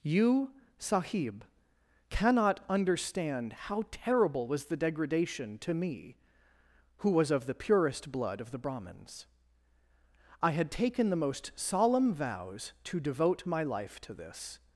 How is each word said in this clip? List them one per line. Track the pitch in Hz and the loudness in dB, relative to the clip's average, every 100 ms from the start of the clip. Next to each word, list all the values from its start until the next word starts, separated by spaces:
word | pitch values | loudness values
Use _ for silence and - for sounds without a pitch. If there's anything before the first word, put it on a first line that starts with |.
You, | 151 175 233 262 269 - _ _ | 4 4 6 4 2 -8 _ _
sahib, | - 190 165 202 123 101 - _ _ _ _ _ _ | 0 0 0 -2 -2 -6 -16 _ _ _ _ _ _
cannot | - 214 247 208 - - | 2 4 6 4 2 0
understand | 196 185 170 - 196 156 131 113 | 2 4 2 0 -2 -2 -2 -4
how | - - 208 220 | -8 -6 -4 -4
terrible | - - 254 185 139 120 | -6 0 4 4 2 -2
was | 143 - | -2 -2
the | 156 | -2
degradation | 160 156 151 160 170 - 113 107 | -2 -2 0 0 0 -4 -8 -6
to | - | -4
me, | 165 175 110 - - _ _ _ _ _ _ _ _ | -2 -2 -6 -12 -20 _ _ _ _ _ _ _ _
who | 208 | 2
was | 165 151 | 4 4
of | 143 123 | 2 0
the | |
purest | - - 208 156 - 147 | -6 4 4 4 0 -6
blood | 135 110 101 | -4 -2 -4
of | 117 | -8
the | 127 | -6
Brahmins. | 143 131 90 - - - - _ _ _ _ _ _ _ _ _ _ - | -6 -6 -10 -16 -16 -18 -18 _ _ _ _ _ _ _ _ _ _ 0
I | 170 | 0
had | 156 156 | 2 -2
taken | - 247 247 220 | 0 0 2 2
the | 175 | 2
most | 143 139 - | 0 -2 -12
solemn | - - 190 233 254 262 | -10 -4 2 4 4 2
vows | 151 135 95 90 101 - - | 0 -4 -6 -10 -12 -14 -14
to | - 175 | -6 -4
devote | 147 127 165 175 180 | -4 2 2 2 -2
my | 160 | -2
life | 156 104 101 - | -2 -4 -6 -12
to | - | -16
this. | 107 82 - - - _ | -14 -14 -14 -14 -16 _